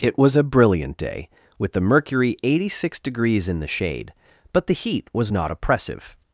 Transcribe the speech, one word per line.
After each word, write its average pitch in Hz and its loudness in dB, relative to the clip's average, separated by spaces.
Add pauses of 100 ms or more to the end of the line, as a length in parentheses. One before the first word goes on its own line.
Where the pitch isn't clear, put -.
It 120 0
was 135 4
a 147 6
brilliant 101 4
day, - -8 (300)
with 101 -4
the 95 0
mercury 127 2
eighty 165 -2
six - -6
degrees 117 0
in 87 -2
the 76 -6
shade, 64 -6 (380)
but - 0
the 185 0
heat - -4
was 107 -2
not 85 0
oppressive. - -4 (180)